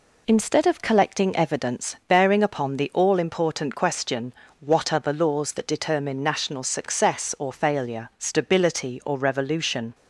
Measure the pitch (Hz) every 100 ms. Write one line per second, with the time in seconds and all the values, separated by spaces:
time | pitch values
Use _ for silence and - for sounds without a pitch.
0 | _ _ - 220 - 294 349 320 - 214
1 | - - 190 165 160 147 127 123 - -
2 | _ 180 190 208 208 - 139 139 143 -
3 | 190 185 170 - 160 - 147 - 180 -
4 | - 123 123 - - _ 139 160 - 156
5 | 143 147 165 147 147 - - 156 - 151
6 | 143 135 151 151 - 139 131 - - -
7 | 202 135 - - 139 - 151 147 120 113
8 | 113 _ - 160 127 185 175 - 131 123
9 | - 139 135 135 135 160 - 131 113 -